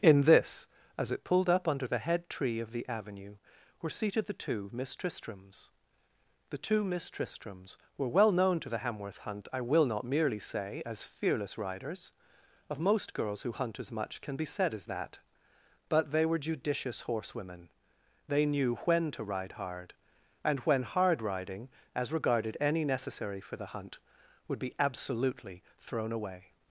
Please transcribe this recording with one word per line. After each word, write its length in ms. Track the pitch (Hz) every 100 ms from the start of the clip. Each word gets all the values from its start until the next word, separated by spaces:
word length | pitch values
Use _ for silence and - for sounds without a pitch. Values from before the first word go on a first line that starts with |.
In 220 | 170 143
this 440 | 143 147 - - - _ _ -
as 140 | 113
it 120 | -
pulled 260 | - 180 180
up 180 | 180 175
under 180 | 139
the 140 | 127 117
head 280 | 117 170 -
tree 320 | - 127 113
of 120 | 113
the 160 | 117 113
avenue 480 | 113 104 101 98 101 _ - _ _
were 60 | 160
seated 360 | - 214 226
the 80 | 202
two 380 | 185 - 110 98
Miss 220 | 117 -
Tristrams. 760 | - 180 - - 101 98 - - _ _ _ _ _ _ _ _
The 80 | 143
two 260 | - 214
Miss 280 | 196 180 -
Tristrams 640 | - 127 - 107 92 92 - _ -
were 80 | 131
well 240 | 151 214
known 280 | 180 185 175
to 80 | -
the 100 | 110
Hamworth 400 | 120 107 101 -
Hunt 280 | - 104 -
I 80 | 127
will 240 | 120 160
not 180 | 139 107
merely 360 | 117 143 151 107
say 420 | - 110 98 135 139
as 160 | 110
fearless 520 | - - 196 127 101
riders, 560 | - 98 92 131 185 - _ _ _ _ _ _
of 120 | 135
most 340 | 175 214 -
girls 300 | - 107 104
who 80 | 127
hunt 280 | - 120 110
as 120 | 110
much 300 | 113 - -
can 140 | -
be 100 | 135
said 280 | 156 - 180
as 120 | 110
that; 340 | 104 92 - - _ _ _ _ _ _ _
but 240 | 156 147
they 140 | 156
were 140 | 160 160
judicious 640 | 143 156 147 139 127 -
horsewomen; 680 | - 113 - 120 92 90 85 _ _ _ _ _ -
they 160 | 143
knew 360 | 151 143 127 120
when 260 | - 170 165
to 120 | -
ride 280 | 101 95 95
hard, 420 | - 92 90 90 - _ _ _ _
and 180 | 151 143
when 200 | 160 135
hard 400 | 123 180 185 156
riding, 480 | 110 95 92 98 127 - _
as 160 | 127 123
regarded 460 | 160 139 117 110 -
any 240 | 147 160
necessary 560 | 147 131 - - 104 98
for 160 | -
the 220 | 104 101 104
hunt, 220 | 98 - _ _ - _ -
would 100 | 127
be 160 | 123 -
absolutely 840 | 143 123 - 120 131 - 107 90 _ _
thrown 320 | - 120 110
away. 360 | 113 104 92 - _ _